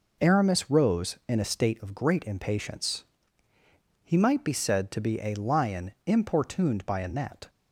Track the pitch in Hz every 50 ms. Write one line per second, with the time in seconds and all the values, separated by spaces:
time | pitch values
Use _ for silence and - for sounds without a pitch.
0 | _ _ _ _ - 170 190 202 196 190 180 - - - 135 156 147 110 87 87
1 | 90 - - _ _ - 120 110 98 - - _ 123 113 113 - - 98 101 -
2 | 123 151 185 156 - 113 101 95 - - 104 104 - - - - - - - -
3 | - _ _ _ _ _ _ _ _ _ _ _ _ _ _ _ _ _ _ _
4 | _ _ 165 175 202 247 285 285 - 156 135 - - - 104 98 95 101 - 113
5 | 107 113 110 - 104 107 104 101 101 113 143 160 135 110 95 87 87 95 - _
6 | _ - 208 233 214 - - 160 131 - - - 185 151 113 98 - - 98 95
7 | 92 90 87 139 135 - - _ - - _ _ _ _